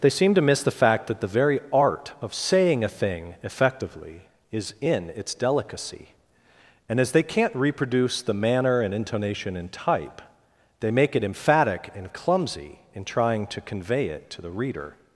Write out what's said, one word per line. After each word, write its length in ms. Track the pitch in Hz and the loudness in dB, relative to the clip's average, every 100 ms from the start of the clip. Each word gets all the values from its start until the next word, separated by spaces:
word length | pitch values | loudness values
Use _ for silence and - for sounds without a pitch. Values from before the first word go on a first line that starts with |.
They 80 | 143 | 4
seem 240 | - 190 | 4 4
to 80 | 190 | 6
miss 220 | 143 139 | 4 4
the 80 | 135 | 2
fact 360 | - 117 110 - | 4 4 4 0
that 140 | 107 | -4
the 60 | 101 | 0
very 320 | 107 143 139 - | 2 2 0 2
art 400 | 135 139 80 - - | 4 4 2 -10 -12
of 120 | 113 | -10
saying 500 | - - 190 180 131 | -6 2 4 4 2
a 60 | 107 | 0
thing 460 | - 104 87 85 85 | 0 -2 -2 -10 -10
effectively 760 | 101 - 131 - 95 80 78 82 - _ _ | -12 2 2 2 -10 -10 -16 -16 -20 _ _
is 220 | 110 95 - | -6 -6 -4
in 300 | 147 127 85 | -2 -2 -4
its 240 | 107 - | -10 -10
delicacy, 760 | - 123 143 107 - - - - _ _ _ _ _ _ _ - | -4 0 0 -2 -12 -12 -14 -20 _ _ _ _ _ _ _ -4
and 100 | 113 | 0
as 120 | 123 | 2
they 120 | 165 | 2
can't 320 | 160 214 226 | 2 0 0
reproduce 680 | 127 143 143 131 127 123 - | 0 -2 0 0 2 0 -2
the 100 | - | -4
manner 480 | 101 110 127 127 123 | 0 2 2 2 2
and 120 | 104 | 0
intonation 640 | 101 107 107 104 104 101 | -2 -4 -4 -4 -4 -6
in 140 | 90 90 | -8 -10
type 520 | - - 139 73 - - _ _ _ _ _ | -6 -2 -2 -4 -16 -20 _ _ _ _ _
they 100 | 110 | 0
make 240 | 120 143 | 2 2
it 80 | 127 | 2
emphatic 680 | 101 95 - 151 135 87 - | -2 -2 2 4 4 0 -8
and 180 | 101 92 | -14 -14
clumsy 680 | - - 185 170 - 71 - _ | -6 0 0 0 -6 -12 -18 _
in 100 | 101 | -12
trying 400 | 95 - 117 113 | -4 0 2 0
to 160 | 101 - | -4 -8
convey 460 | - 101 90 127 104 | -8 -8 -2 -2 -2
it 240 | 76 - | -6 -12
to 100 | - | -14
the 80 | 85 | -10
reader." 460 | 95 131 82 73 - _ | -6 -6 -6 -12 -16 _